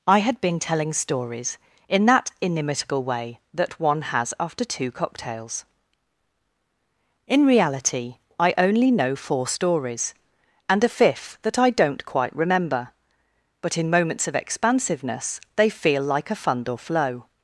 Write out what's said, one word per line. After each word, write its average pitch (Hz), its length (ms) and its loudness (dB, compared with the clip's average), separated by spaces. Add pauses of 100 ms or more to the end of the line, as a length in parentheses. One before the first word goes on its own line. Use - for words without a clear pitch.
I 196 120 6
had 233 220 -2
been 170 160 0
telling 156 360 -2
stories 123 640 -6 (280)
in 196 200 2
that 254 240 2 (100)
inimitable 147 600 -2
way 120 360 -6 (140)
that - 260 -4
one 156 240 0
has 120 360 -2
after 175 260 -4
two 127 260 -6
cocktails. - 720 -8 (1600)
In 285 180 4
reality, 135 720 2 (240)
I 175 180 2
only 220 320 4
know 139 260 2
four 135 320 -2
stories, 135 680 -2 (520)
and 202 160 2
a 240 60 2
fifth - 540 2
that 220 160 -2
I 254 100 6
don't 165 340 2
quite - 320 -2
remember, 160 540 0 (720)
but 170 160 -4
in 165 140 -2
moments 170 360 2
of 156 60 -6
expansiveness 143 1040 -2 (160)
they 214 140 4
feel 143 320 2
like 143 300 -2
a 214 100 -4
fund 123 300 -2
or 120 80 -4
flow. 135 480 -2 (180)